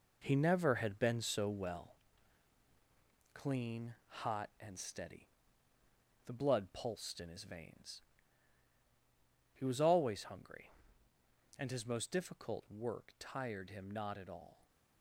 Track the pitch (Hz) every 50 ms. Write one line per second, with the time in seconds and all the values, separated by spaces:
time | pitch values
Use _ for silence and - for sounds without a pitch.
0 | _ _ _ _ - - 139 139 147 165 185 185 170 147 120 110 117 107 101 -
1 | 123 117 117 117 113 - - - 104 101 104 101 95 90 87 85 - - - _
2 | _ _ _ _ _ _ _ _ _ _ _ _ _ _ _ _ _ _ _ _
3 | _ _ _ _ _ _ _ - - 143 135 127 120 117 113 113 117 117 117 -
4 | _ _ - - - 120 107 104 104 - _ _ - 101 92 90 - - - -
5 | 90 - - - - _ _ _ _ _ _ _ _ _ _ _ _ _ _ _
6 | _ _ _ _ _ - 123 117 139 143 131 107 98 87 - - - 120 107 -
7 | - - - - 87 85 82 92 - 98 98 85 80 - - - - - - -
8 | _ _ _ _ _ _ _ _ _ _ _ _ _ _ _ _ _ _ _ _
9 | _ _ _ _ _ _ _ _ _ _ _ - 135 131 123 123 151 160 175 180
10 | 147 120 101 - - - 101 - - - - - - - - - - - - _
11 | _ _ _ _ _ _ _ _ _ _ - - 143 120 127 123 107 120 120 117
12 | - - - 180 175 - - _ - - 107 - - - 104 104 117 120 101 -
13 | - - _ _ - - - 135 131 120 107 95 95 - 98 101 95 98 104 110
14 | 104 101 101 101 92 95 87 85 80 - - - - _ _ _ _ _ _ _